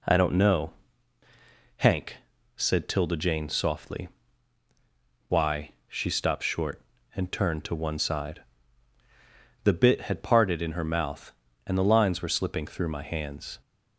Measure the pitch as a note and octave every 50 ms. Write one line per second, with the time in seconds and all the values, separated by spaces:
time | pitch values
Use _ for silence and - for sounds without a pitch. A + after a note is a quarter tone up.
0 | _ - E2+ F2+ F#2 C2+ D2 F#2 G2 G#2 F#2 D#2 D2+ D#2 - - _ _ _ _
1 | _ _ _ _ _ _ _ - - - - _ _ _ _ - - A#2+ F2 D2+
2 | - - - - _ _ _ _ _ _ _ - - - F#2 F2 D#2+ - - G2+
3 | F2+ D#2+ E2+ D2+ E2 F2 D#2+ D#2 D#2 D2 - - - E2 D2+ - - - - -
4 | F2+ - _ _ _ _ _ _ _ _ _ _ _ _ _ _ _ _ _ _
5 | _ _ _ _ _ _ F2+ E2 D#2 D2+ D2+ D2 D2 - _ _ _ _ - -
6 | - F2+ - - - E2 D2+ - - - - - D#2+ D2 - - _ _ _ _
7 | _ _ _ F#2+ F#2 F2 - - G2+ F2 D#2+ D#2+ - - E2+ D#2+ D#2+ D#2 D#2 D#2
8 | - - D#2 D2 D2 D2+ - - - _ _ _ _ _ _ _ _ _ _ _
9 | _ _ _ _ _ _ _ - - _ _ _ _ G#2 F#2 E2+ A#2+ B2 - -
10 | - - F#2+ - - - A#2+ A#2 A2 F#2+ F2 D#2+ E2+ D#2+ D#2+ F2 D#2+ D#2+ E2 E2
11 | D#2 C#2+ D2 - - - _ _ _ _ _ _ _ - F#2 F#2+ F#2+ G2+ A2 A2+
12 | G#2+ F#2+ F2 - - E2+ - - F#2+ F2 - - D#2 - - - F2 D#2+ D2+ D2
13 | D2 - E2+ D#2+ D2+ D2 C#2+ C2+ - - - - _ _ _ _ _ _ _